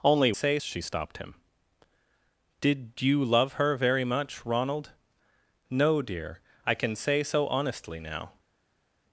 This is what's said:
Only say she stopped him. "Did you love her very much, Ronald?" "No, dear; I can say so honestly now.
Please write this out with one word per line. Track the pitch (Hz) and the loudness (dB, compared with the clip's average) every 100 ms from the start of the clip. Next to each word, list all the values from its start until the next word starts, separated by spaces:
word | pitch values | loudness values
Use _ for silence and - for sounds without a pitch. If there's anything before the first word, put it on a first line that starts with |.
Only | 147 147 127 | 6 6 4
say | 98 143 147 | 4 0 0
she | - - | -4 -8
stopped | - 82 76 - | -6 -6 -6 -10
him. | - - _ _ _ _ _ _ _ _ _ _ _ _ | -14 -14 _ _ _ _ _ _ _ _ _ _ _ _
"Did | 143 139 117 - | 0 0 -4 -2
you | 131 143 | 2 2
love | 127 117 135 | 4 4 4
her | - 147 131 | 0 0 2
very | 127 131 | 0 2
much, | 123 127 143 - | 0 -2 -4 -10
Ronald?" | 117 117 131 151 143 _ _ _ _ _ _ _ _ | -2 -2 0 -4 -8 _ _ _ _ _ _ _ _
"No, | 127 151 156 | 2 2 2
dear; | 120 87 78 85 _ _ - | -2 -6 -8 -12 _ _ -4
I | |
can | 117 120 107 | -2 -2 -2
say | - 143 | -2 0
so | 143 151 147 | 0 -2 0
honestly | 135 143 - - 82 | -2 -2 -6 -10 -10
now. | 80 80 82 _ _ _ _ _ _ _ _ | -8 -8 -10 _ _ _ _ _ _ _ _